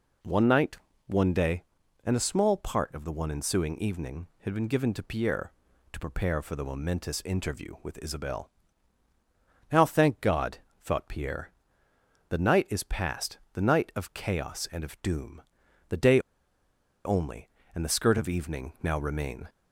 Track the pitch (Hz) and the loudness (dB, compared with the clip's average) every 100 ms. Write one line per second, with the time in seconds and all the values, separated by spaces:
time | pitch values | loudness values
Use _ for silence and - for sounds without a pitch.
0 | _ _ - 95 117 131 151 - _ _ | _ _ 0 4 6 6 4 -4 _ _
1 | - 98 92 87 82 87 _ _ _ _ | 0 4 4 4 2 0 _ _ _ _
2 | - 120 - 185 214 190 - 110 78 73 | -2 0 0 2 2 2 0 -2 -2 -6
3 | 78 78 78 73 - 95 78 - 104 87 | -8 -4 -2 -2 0 0 0 -2 -4 -4
4 | 67 73 87 _ - 104 113 131 131 104 | -8 -8 -12 _ -6 -4 -2 0 0 -2
5 | - 110 113 50 - _ _ _ _ - | -6 -2 0 -2 -6 _ _ _ _ -10
6 | 80 - 92 78 - 76 67 67 78 90 | -6 -2 0 -2 -4 -6 -6 -4 -2 -2
7 | - 76 - 92 85 71 - - 76 - | -4 -8 -4 -2 -2 -6 -12 -10 -12 -10
8 | 78 76 71 58 - _ _ _ _ _ | -8 -6 -6 -6 -10 _ _ _ _ _
9 | _ _ _ _ _ _ _ 156 156 - | _ _ _ _ _ _ _ 4 4 6
10 | 156 - 107 78 64 - _ _ - 73 | 4 4 2 2 0 -6 _ _ -4 -4
11 | _ - 67 73 - _ _ _ _ _ | _ -6 -6 -6 -10 _ _ _ _ _
12 | _ _ _ 85 95 185 - 101 - - | _ _ _ 0 4 4 2 -6 -4 -2
13 | 87 60 - - _ - 101 160 - - | -2 -4 -10 -12 _ 0 2 2 2 -8
14 | 92 - - 87 67 - - 82 78 - | -10 -8 -4 -2 -4 -8 -8 -8 -10 -6
15 | 98 78 62 - _ _ _ _ _ 87 | -2 -2 -6 -16 _ _ _ _ _ 4
16 | 127 131 - _ _ _ _ _ _ _ | 6 6 2 _ _ _ _ _ _ _
17 | - 98 76 57 - _ _ - 78 - | 0 0 0 -8 -16 _ _ -6 -2 2
18 | 117 110 - 87 78 71 64 - 85 76 | 2 2 0 -4 -4 -8 -8 -4 -2 0
19 | 73 76 71 64 78 _ _ | -2 -4 -4 -8 -14 _ _